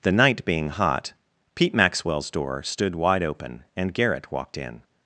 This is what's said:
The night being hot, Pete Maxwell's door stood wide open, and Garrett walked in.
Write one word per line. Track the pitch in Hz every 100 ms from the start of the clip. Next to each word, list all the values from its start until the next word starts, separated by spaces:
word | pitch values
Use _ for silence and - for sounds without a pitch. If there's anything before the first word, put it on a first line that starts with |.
The | 101
night | 101 135 110
being | - 82 76
hot, | 82 90 65 - _ _ _ _
Pete | - 175
Maxwell's | 117 92 - 87 76 71
door | 82 69 67
stood | - - 98
wide | 85 85 95
open, | 82 71 62 62 _
and | - 92
Garrett | 90 120 69 -
walked | 67 67 -
in. | 64 57 _ _